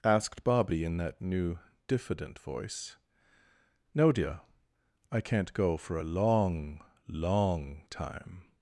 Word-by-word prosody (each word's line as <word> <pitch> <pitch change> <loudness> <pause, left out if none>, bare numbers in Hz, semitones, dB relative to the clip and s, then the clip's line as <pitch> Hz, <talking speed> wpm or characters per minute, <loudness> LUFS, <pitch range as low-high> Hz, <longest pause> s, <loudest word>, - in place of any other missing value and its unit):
asked 110 -1 +3
Bobby 110 -10 +3
in 85 0 -2
that 85 -2 -4
new, 90 -2 -1 0.3
diffident 130 -2 -3
voice. - - -7 1.0
"No, 155 +1 +8
dear. 125 - -2 0.7
I 115 - +2
can't 105 -4 0
go 90 -6 +3
for 85 +1 -5
a 80 - -3
long, 85 -5 +2 0.2
long 85 -4 0
time." 90 0 -10
90 Hz, 120 wpm, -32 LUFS, 80-110 Hz, 1.0 s, No